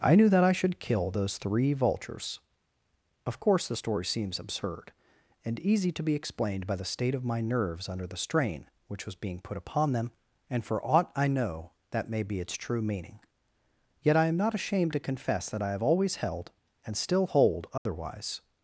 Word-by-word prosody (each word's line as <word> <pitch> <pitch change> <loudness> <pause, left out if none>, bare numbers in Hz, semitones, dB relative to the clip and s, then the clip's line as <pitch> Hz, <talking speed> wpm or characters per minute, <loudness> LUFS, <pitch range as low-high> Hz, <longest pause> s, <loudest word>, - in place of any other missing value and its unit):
I 150 - +8
knew 215 +2 +10
that 185 -2 +7
I 185 - +7
should 185 -1 +1
kill 100 -6 0
those 100 0 -1
three 120 +8 +2
vultures. 130 -4 -1 0.9
Of - - -4
course 195 -4 +4
the 120 - -3
story 110 -4 -2
seems 100 -6 -1
absurd, - - -6 0.5
and 115 0 -4
easy 195 0 +3
to 160 - -5
be 155 -1 +2
explained 110 -10 -3
by 100 - -1
the 95 0 -8
state 125 +7 -1
of 130 -2 -3
my 115 -1 -1
nerves 100 -6 -1
under 90 -1 -6
the 95 - -11
strain - - 0 0.2
which 100 -2 -8
was 105 - -9
being 95 -1 -7
put 100 - -7
upon 150 +5 0
them, 120 -1 -1 0.4
and 120 -3 -1
for 110 +1 -2
aught 165 +3 +4
I 140 +1 +3
know 90 -12 -2 0.2
that - - -3
may 110 -1 -1
be 100 -2 -4
its 90 0 -4
true 120 -1 -3
meaning. 100 -6 -5 0.8
Yet 150 +1 +5
I 160 0 +6
am 165 +1 +1
not 220 +3 +2
ashamed 185 -5 0
to 145 - +1
confess 135 -1 -2
that 105 - -4
I 100 0 -1
have 100 - -4
always 180 +9 +3
held, 90 -2 -5 0.3
and 110 - -6
still 185 - +2
hold, 90 - +4
otherwise. - - -5
115 Hz, 200 wpm, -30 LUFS, 100-155 Hz, 0.9 s, knew